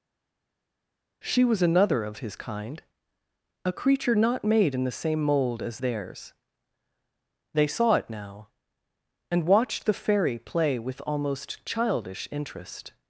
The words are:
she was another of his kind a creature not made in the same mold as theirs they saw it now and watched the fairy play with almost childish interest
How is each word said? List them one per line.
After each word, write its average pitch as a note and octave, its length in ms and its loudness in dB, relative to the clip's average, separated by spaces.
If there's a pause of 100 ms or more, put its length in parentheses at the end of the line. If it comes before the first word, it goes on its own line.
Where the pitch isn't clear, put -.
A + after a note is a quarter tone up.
(1200)
she - 200 2
was A3+ 180 2
another E3+ 400 4
of G#2 160 -6
his A2 160 -8
kind A2 480 -8 (840)
a F3+ 80 0
creature C4+ 440 2
not A3+ 260 2
made G#3+ 320 4
in B2+ 80 0
the B2+ 80 0
same D#3 320 -2
mold C3+ 400 2
as A2+ 180 -6
theirs A2 540 -4 (1200)
they D3+ 140 4
saw A3 300 2
it - 120 -2
now G#2 400 -10 (840)
and F3 160 0
watched G#3 380 2
the G#3+ 80 2
fairy F#3+ 460 0
play D3+ 400 0
with A#2+ 260 -6
almost C#3+ 640 -4
childish D3+ 680 -2
interest - 600 -8 (160)